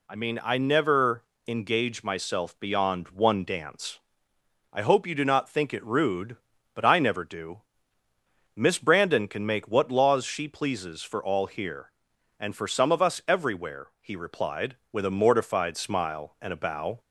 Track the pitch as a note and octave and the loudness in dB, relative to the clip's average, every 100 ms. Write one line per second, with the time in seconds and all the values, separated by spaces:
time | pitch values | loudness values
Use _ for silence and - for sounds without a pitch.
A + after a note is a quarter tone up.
0 | - G#2 A#2 A#2 A2+ B2+ C3+ D3+ D3+ C#3 | -14 -6 -4 -4 -2 0 4 2 4 4
1 | B2+ A#2 _ _ - A#2 G2+ A2+ A#2+ A2 | 2 0 _ _ -6 -6 0 0 0 -4
2 | G#2 F#2+ - G2 E2+ _ G2+ G2+ F#2+ F2+ | -4 -4 -2 -4 -4 _ -2 2 2 0
3 | E2+ F#2+ A2+ G2+ F2+ F#2 D2 - - - | -6 2 4 4 -2 -6 -8 -10 -12 -12
4 | _ _ _ _ _ _ _ - G#2+ G3 | _ _ _ _ _ _ _ -4 4 4
5 | F#3 D3 C#3 C3+ - D3+ D3 G#2+ A2+ B2+ | 4 -2 2 2 2 -4 -2 -6 -2 0
6 | C#3+ F2+ G#2+ - _ _ _ - A2+ F3 | 0 -2 -8 -14 _ _ _ 0 4 4
7 | B2+ F#2 E2 E2+ E2 F#2 _ _ _ _ | 4 0 -6 -10 -12 -14 _ _ _ _
8 | _ _ _ _ _ - C#3 F3+ - F3+ | _ _ _ _ _ 0 0 2 4 6
9 | G3+ C3+ G#2 G#2+ G#2 G#2+ - A#2 D3+ B2+ | 6 2 0 -4 -2 -2 2 0 2 2
10 | C#3 C#3 B2 - D3 - D3 A#2 F#2 D#2+ | 4 4 -2 -8 -10 -6 -4 -4 -8 -12
11 | - G#2+ - G2 F#2+ - F#2+ C#2+ - _ | -8 -6 -2 -2 -2 -6 -8 -8 -16 _
12 | _ _ _ _ G#2 G2 G2+ - C3+ E3 | _ _ _ _ -10 -6 -4 2 2 4
13 | F3+ - - F#3 C#3+ F#2 E2+ C#2 - _ | 2 0 0 0 0 -4 -8 -10 -16 _
14 | - F#2+ E2 - D#2+ D2+ A#2 - _ G#2+ | -12 -10 -10 -6 -4 -4 -6 -8 _ -4
15 | G2 F#2+ A2 A#2 - G2 E2+ E2 - G2 | -2 4 6 6 2 -2 -2 -4 -4 -4
16 | D#2+ D#2 D2 _ G#2 E2 E2+ D2+ D#2+ A#2 | -4 -6 -12 _ -10 -6 -6 -6 -8 -8
17 | _ | _